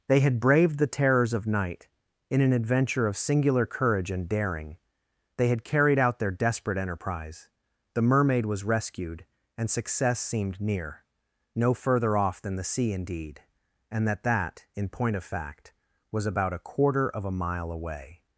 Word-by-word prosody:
They 135 0 +6
had 135 -4 +3
braved 145 +6 +6
the 150 0 +3
terrors 130 -3 +3
of 110 -2 -2
night 100 -5 -2 0.4
in 135 - +3
an 130 -1 +5
adventure 125 0 +2
of 100 -1 -3
singular 145 -4 +3
courage 105 -5 0
and 90 -2 -4
daring, 85 -6 -3 0.6
they 120 -1 +3
had 120 -2 0
carried 145 0 +4
out 125 -3 +3
their 105 -3 -1
desperate 105 0 -1
enterprise, 85 -3 -7 0.4
the 115 - 0
Mermaid 130 0 +4
was 105 -2 -3
rescued, 90 -7 -3 0.3
and 115 -1 -3
success 120 +1 0
seemed 100 -4 -3
near, 95 -8 -4 0.5
no 120 +2 +3
further 120 -3 +1
off 100 -3 0
than 95 -3 -5
the 95 - -6
sea 115 +4 -1
indeed, 85 -6 -7 0.5
and 110 0 -1
that 105 -3 -2
that, 110 -9 -1
in 100 -1 -4
point 115 +1 -2
of 95 - -6
fact, - - -9 0.4
was 110 -1 -3
about 95 -3 0
a 90 - -6
quarter 140 -2 +1
of 105 -2 -7
a 95 - -4
mile 85 -2 -4
away. 80 -1 -10
110 Hz, 170 wpm, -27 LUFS, 95-125 Hz, 0.6 s, They